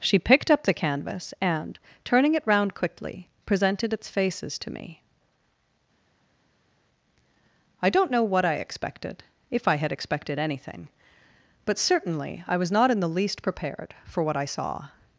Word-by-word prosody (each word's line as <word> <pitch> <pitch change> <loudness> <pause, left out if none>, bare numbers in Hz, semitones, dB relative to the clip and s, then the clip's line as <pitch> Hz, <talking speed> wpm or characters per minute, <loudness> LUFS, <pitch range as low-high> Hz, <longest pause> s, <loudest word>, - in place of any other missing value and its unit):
She 200 - +5
picked 255 - +5
up 300 -1 +6
the 190 - +3
canvas, 150 +4 -4
and, 170 -5 -1 0.3
turning 265 +5 +5
it 315 - +2
round 205 -2 +3
quickly, 175 +1 -7 0.2
presented 200 +3 +1
its 220 - -5
faces 190 -2 -2
to - - -9
me. - - -13 2.8
I - - +5
don't 375 -3 +3
know 240 -2 +3
what 185 -4 +2
I 170 - +3
expected - - -8 0.3
if 240 -2 -3
I 155 - +5
had 150 0 -2
expected 150 -1 -4
anything; 150 -2 -5 0.8
but - - -1
certainly 170 - 0
I 180 - +1
was 180 0 -1
not 235 +5 +5
in 235 - +2
the 170 -3 0
least 190 +5 -1
prepared - - -6
for 175 - -3
what 155 -2 0
I 140 - -1
saw. 140 - -6
190 Hz, 155 wpm, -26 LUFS, 160-225 Hz, 2.8 s, up